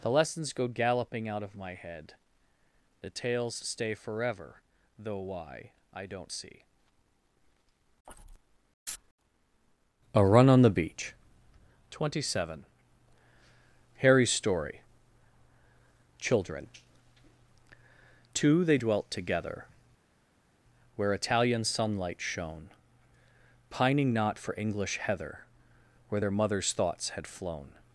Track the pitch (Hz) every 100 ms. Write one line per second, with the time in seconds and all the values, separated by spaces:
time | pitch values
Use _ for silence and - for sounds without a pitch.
0 | 113 139 160 - 147 - 123 120 117 123
1 | 117 120 110 104 101 101 95 90 87 82
2 | 80 - _ _ _ _ _ _ _ _
3 | - - 123 120 117 - - - 113 107
4 | - 110 120 98 73 - _ _ _ -
5 | 107 98 95 92 78 62 - _ _ -
6 | 95 95 - - - - _ _ _ _
7 | _ _ _ _ _ _ _ _ _ _
8 | - - - - _ _ _ _ - -
9 | _ _ _ _ _ _ _ _ _ _
10 | _ 107 98 113 135 127 120 90 80 -
11 | - - - - - - - _ _ -
12 | 151 151 139 104 82 80 - _ _ _
13 | _ - _ - - - _ _ _ -
14 | 131 131 120 - 110 87 73 - - _
15 | _ _ _ _ _ _ _ _ _ _
16 | _ _ - 117 90 73 73 - _ _
17 | _ _ - _ _ - - - - -
18 | - - _ - 147 160 170 139 113 104
19 | - - 90 85 - - - - _ _
20 | _ _ _ _ _ _ _ _ _ -
21 | 101 98 - 117 123 117 113 - 110 104
22 | 90 85 - - 82 80 - - _ _
23 | _ _ _ _ - _ _ - 127 143
24 | 135 113 107 104 - 104 110 104 95 -
25 | - 92 73 - - _ - - - _
26 | _ 104 101 101 107 101 - - 90 -
27 | - - - - 90 80 67 - -